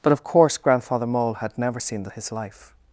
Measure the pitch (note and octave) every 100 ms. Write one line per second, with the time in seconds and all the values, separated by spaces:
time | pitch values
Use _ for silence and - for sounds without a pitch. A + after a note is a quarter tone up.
0 | D3+ C#3+ - F3 D#3 - C#3+ B2+ - B2
1 | A#2 B2 A#2 A2 A2 - B2 A#2+ - A2
2 | G2 A2+ - A2 G2+ - - _ _